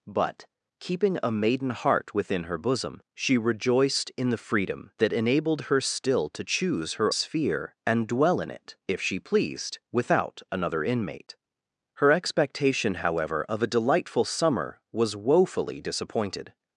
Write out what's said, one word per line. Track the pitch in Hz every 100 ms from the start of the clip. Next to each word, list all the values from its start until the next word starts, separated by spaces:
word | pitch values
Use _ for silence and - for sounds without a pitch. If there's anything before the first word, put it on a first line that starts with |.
| -
But, | 101 85 - - _ _ _
keeping | - 180 196 180
a | 120
maiden | 110 110 127 131
heart | 113 - 98 -
within | 104 98 95
her | 85 85
bosom, | 113 131 76 69 _
she | - - 127
rejoiced | 113 110 127 123 139 - - -
in | 127
the | 117
freedom | - 110 92 71 - _
that | 107
enabled | 113 113 143 156 156
her | 131 135
still | - - 127 120 76
to | -
choose | 98 - 185 110 -
her | - 107
sphere, | - - 165 127 73 80 _
and | - 117 107
dwell | 120 160 147
in | 78
it, | 62 - - -
if | 90
she | - 95
pleased, | - 208 98 67 - - _
without | 117 - 151 85 - -
another | 95 85 80
inmate. | 82 123 90 65 - - _ _ _ _ _
Her | - 143
expectation, | 165 - - 143 - 139 127 113
however, | 87 87 82 78 78 -
of | 107
a | 110
delightful | 120 113 170 - -
summer | 107 - 165 110 65 - _
was | 107 113 101
woefully | 107 165 185 - 69 67
disappointed. | - - - 117 101 85 - _ _